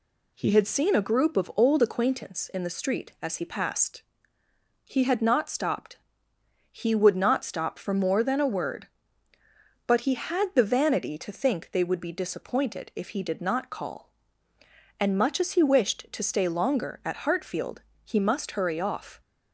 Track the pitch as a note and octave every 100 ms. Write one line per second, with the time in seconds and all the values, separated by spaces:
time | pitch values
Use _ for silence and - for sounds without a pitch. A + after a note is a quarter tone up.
0 | _ _ _ _ A3 G#3+ G3+ - E4+ B3
1 | G3+ A#3 D#4 B3+ - - B3+ D4+ A#3 -
2 | B3 C4 - - - F#3+ F3 - - A3+
3 | - _ D#3+ - E3+ G#3 E3+ - - -
4 | _ _ _ _ _ _ _ _ _ C4+
5 | B3+ A#3+ A3+ C4+ - - F3+ D3+ - -
6 | _ _ _ _ _ _ _ - A3+ A3
7 | G#3 F#3 G3 C4 - E3 D#3+ - - G3
8 | F#3 G3 A#3 C4+ C#4+ G3 C#3 - - _
9 | _ _ _ _ _ _ _ _ - A#3+
10 | C4+ B3+ - F4 G4 C#4 G#3 B3 D#4 B3+
11 | B2+ D3+ - - C4 F3 - - F3+ F3+
12 | F3 F3 F3+ - - B3 C4+ - - -
13 | F3+ G3+ F3 D#3+ F3 A#3+ - - C3+ -
14 | - _ _ _ _ _ _ - _ _
15 | G3+ F#3+ B3+ - F4 - C#4+ C4+ G3 -
16 | - - - G#3+ F3+ E3+ G#3 C#4+ C#3+ -
17 | - - - B3+ - E3 C3+ - _ _
18 | - G#3+ G3 C#4 - - F3+ D#3+ G3 D#3+
19 | - - _ _ _